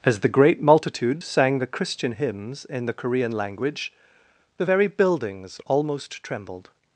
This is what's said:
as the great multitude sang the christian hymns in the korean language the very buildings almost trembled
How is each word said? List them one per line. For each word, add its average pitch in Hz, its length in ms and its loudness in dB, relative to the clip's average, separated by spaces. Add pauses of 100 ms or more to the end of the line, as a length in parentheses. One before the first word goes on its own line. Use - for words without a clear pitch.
as 113 160 2
the 139 80 0
great 139 320 6
multitude 151 640 2
sang 135 380 2
the 123 80 -2
christian - 460 -6
hymns 110 560 -6
in 123 160 -6
the 117 80 -4
korean 123 400 -2
language 107 600 -6 (640)
the 185 80 -2
very 190 240 2
buildings 120 800 -2
almost 143 580 -2
trembled 92 460 -10 (260)